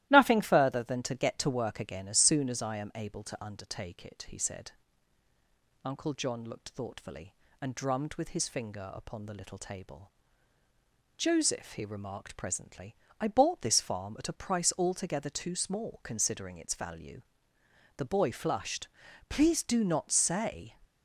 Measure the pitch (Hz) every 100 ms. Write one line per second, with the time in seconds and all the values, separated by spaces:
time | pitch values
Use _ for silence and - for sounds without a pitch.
0 | _ 277 240 226 - 165 135 123 117 123
1 | - 127 139 - 151 123 110 - 107 92
2 | 95 107 - 151 131 120 113 107 104 113
3 | 104 104 104 - 107 101 - - 90 -
4 | - - - - - - - _ _ _
5 | _ _ _ _ _ _ _ _ 135 139
6 | 160 139 135 117 113 117 - - 120 -
7 | - 69 98 _ _ _ 135 123 135 131
8 | 147 - 165 170 - 139 110 101 95 -
9 | - 110 104 98 95 95 - 98 95 73
10 | 98 _ _ _ _ _ _ _ _ _
11 | _ - 330 339 285 - - - 104 104
12 | 101 98 - - 95 - - - 98 _
13 | _ _ 220 247 302 359 113 - - 92
14 | 98 120 - - - 180 170 - 180 185
15 | 180 147 143 - 175 180 - 202 226 -
16 | - 110 - 107 92 87 - - 87 85
17 | 73 65 - _ _ _ _ _ _ -
18 | 131 196 151 - 160 117 - - - _
19 | - - _ - 320 311 - 240 196 156
20 | - - - 175 220 85 107 - - _